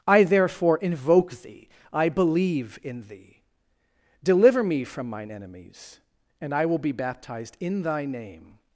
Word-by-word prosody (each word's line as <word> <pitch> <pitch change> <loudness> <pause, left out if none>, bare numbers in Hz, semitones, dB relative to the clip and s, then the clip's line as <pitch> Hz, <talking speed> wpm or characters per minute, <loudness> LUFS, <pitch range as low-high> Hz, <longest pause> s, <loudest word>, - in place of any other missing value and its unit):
I 205 +1 +8
therefore 180 -4 +2
invoke 175 0 +2
Thee! 120 - -19 0.2
I 160 +2 +1
believe 170 - -1
in 120 -5 -12
Thee! 100 -1 -23 0.8
Deliver 235 +8 +5
me 155 - -2
from 125 0 -10
mine 105 -1 -11
enemies, 90 -4 -18 0.4
and 145 -1 -9
I 150 +2 0
will 165 0 -1
be 150 -1 -3
baptized 125 -3 -10
in 185 +2 -5
thy 155 -3 -4
Name!" 105 -6 -13
150 Hz, 145 wpm, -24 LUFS, 115-175 Hz, 0.8 s, I